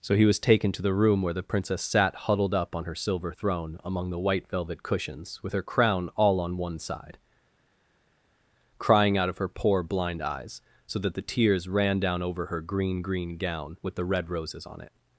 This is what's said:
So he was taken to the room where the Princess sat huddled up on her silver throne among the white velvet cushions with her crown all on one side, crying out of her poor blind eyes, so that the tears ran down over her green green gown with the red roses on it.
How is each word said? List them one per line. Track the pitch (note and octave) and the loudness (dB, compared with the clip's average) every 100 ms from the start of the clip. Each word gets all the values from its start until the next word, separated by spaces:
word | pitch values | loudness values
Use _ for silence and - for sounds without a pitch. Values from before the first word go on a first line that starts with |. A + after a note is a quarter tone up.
So | - | 2
he | G2+ | 6
was | G#2+ G2+ | 6 6
taken | - A2 G2+ | 6 6 4
to | F#2+ | 0
the | G2 | 0
room | F#2+ A2 G2+ | 4 4 4
where | F#2 | 2
the | E2+ | -2
Princess | - G#2 - F#2 | -2 -4 -2 -4
sat | - A2 F#2+ | 2 2 2
huddled | - - G2+ G2 | 0 0 2 2
up | F#2+ F2 | 0 -2
on | E2+ | -4
her | E2 | -6
silver | D#2 - F#2 E2+ | -6 -4 -2 -4
throne | - G#2 F2 D#2+ D#2+ | -4 -2 -2 -4 -8
among | - F#2 F2+ | -6 -4 -2
the | F2 | -2
white | F#2+ F#2+ - | 0 0 -2
velvet | F#2 E2 - | -6 -4 -8
cushions | - F#2+ - C2+ - - | -2 -4 -4 -10 -14 -10
with | - | -6
her | G2 | -6
crown | - - A#2 F#2 F2 | -2 2 4 2 -2
all | - G#2+ F#2 | 4 4 4
on | F2 F2+ | 0 -4
one | F2 D#2+ | -4 -6
side, | - D#2 - - _ _ _ _ _ _ _ _ _ _ _ _ _ _ _ _ | -8 -10 -10 -20 _ _ _ _ _ _ _ _ _ _ _ _ _ _ _ _
crying | - G#2+ G#2 G2 | 4 6 6 2
out | F2+ | 0
of | F2+ | -2
her | F#2 | -6
poor | - G#2+ G2 | 0 2 2
blind | E2 F#2+ F2 E2+ | 0 -2 -2 -4
eyes, | D2 C2+ - - _ _ - | -6 -6 -10 -16 _ _ -8
so | G#2 | -4
that | F#2+ | -2
the | F2+ | -4
tears | - - A2 F#2+ F#2 | -6 2 4 4 2
ran | G2 G2+ G2 | 2 2 2
down | F#2 F2 | 0 0
over | F2+ F2 E2 | -2 -4 -4
her | E2+ | -6
green | E2 G2 F#2+ F#2 | -4 -2 0 -2
green | F2+ F#2 E2+ E2+ | -4 -4 -4 -4
gown | F#2 D#2+ D2 E2 | -4 -4 -8 -8
with | - - | -8 -4
the | F2+ | -2
red | F#2 E2 | -2 -2
roses | E2+ D#2+ E2+ | -6 -6 -12
on | - - | -14 -14
it. | D#2 _ _ | -16 _ _